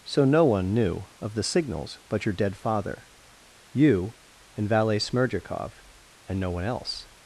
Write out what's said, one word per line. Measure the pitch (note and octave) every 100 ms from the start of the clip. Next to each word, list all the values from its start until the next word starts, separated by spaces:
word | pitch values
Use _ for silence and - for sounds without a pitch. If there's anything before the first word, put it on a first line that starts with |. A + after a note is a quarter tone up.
"So | - -
no | C3+ D#3
one | D#3+ G2+ F#2
knew | A2 G2+ E2+ F#2+ -
of | G#2+
the | A2
signals | F#2+ F3+ D3 D#2 - - -
but | A2
your | A2+
dead | F2+ G2+
father, | F#2+ A#2 G#2+ - - - - - - - - -
you, | A#2+ D3+ F#2+ G2 - - - - -
and | G#2
valet | A2 A2 G#2
Smerdyakov? | - B2 B2+ G2 - - - - - - - - -
And | F#2+
no | F#2
one | F2
else?" | G2 B2+ - - - -